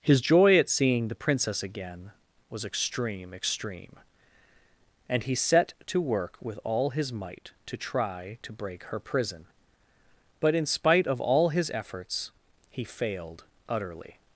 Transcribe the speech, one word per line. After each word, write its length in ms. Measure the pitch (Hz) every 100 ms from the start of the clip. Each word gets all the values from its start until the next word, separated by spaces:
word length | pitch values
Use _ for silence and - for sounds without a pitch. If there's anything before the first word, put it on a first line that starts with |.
His 160 | - 135
joy 380 | - 165 196 185
at 100 | -
seeing 420 | - 135 120 113
the 120 | 113
Princess 400 | - 135 - 101
again 500 | 98 104 92 87 95 _ _ _ _
was 160 | 110
extreme 720 | 104 - - - 120 98 90
extreme, 580 | 92 - - 110 90 - - _ _ _ _ _ _ _ _ _ _ -
and 140 | 123
he 120 | 135
set 400 | 127 - 165 170 -
to 160 | - 180
work 320 | 156 107 87 -
with 180 | 117 104
all 260 | 113 113 135
his 240 | 131 139
might 380 | 113 92 - - _ -
to 100 | -
try 640 | - 131 107 90 92 113
to 100 | -
break 340 | 104 101 90
her 140 | - 110
prison; 460 | - 135 110 82 82 _ _ _ _ _ _ _ _ _
but 160 | 156
in 100 | 165
spite 400 | 151 - 160 175
of 160 | 175 127
all 280 | - 139 170
his 200 | 160 156
efforts 640 | 113 - 92 90 - - _ _ _ _
he 120 | -
failed 600 | 113 - 113 95 82 82 _ _ -
utterly. 480 | 113 95 82 - - _